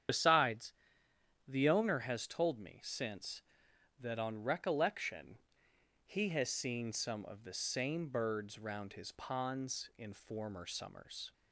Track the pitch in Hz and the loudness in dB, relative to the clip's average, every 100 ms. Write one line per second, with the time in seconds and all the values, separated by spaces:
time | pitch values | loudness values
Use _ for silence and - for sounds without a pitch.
0 | - 117 165 160 131 113 - _ _ _ | 0 4 8 8 8 0 -10 _ _ _
1 | _ _ _ _ - 135 143 185 220 143 | _ _ _ _ -2 4 6 6 4 2
2 | 123 120 - - 170 123 98 90 - - | 0 -4 -4 2 2 2 -10 -12 -10 -4
3 | 120 98 - - _ _ _ _ _ _ | -4 -4 -8 -10 _ _ _ _ _ _
4 | 120 113 110 110 113 170 - 147 175 - | -4 -2 -2 0 0 0 2 2 2 2
5 | - 87 69 - _ _ _ _ _ _ | -6 -6 -14 -20 _ _ _ _ _ _
6 | - 196 208 160 127 - 127 120 117 - | -8 -2 0 2 0 0 -2 -2 -2 -2
7 | - 107 95 101 110 - - 131 131 165 | -4 -4 -6 -10 -10 -6 -2 0 0 -2
8 | 160 123 113 107 104 104 110 104 101 - | 0 0 2 0 -4 -8 -4 -4 -6 -8
9 | - - - 131 127 131 131 - - - | -12 -10 -4 0 0 -2 -4 -6 -8 -10
10 | 110 98 - 110 107 92 87 - 101 50 | -12 -12 -8 -6 -4 -6 -6 -8 -8 -12
11 | - - - _ _ | -14 -12 -12 _ _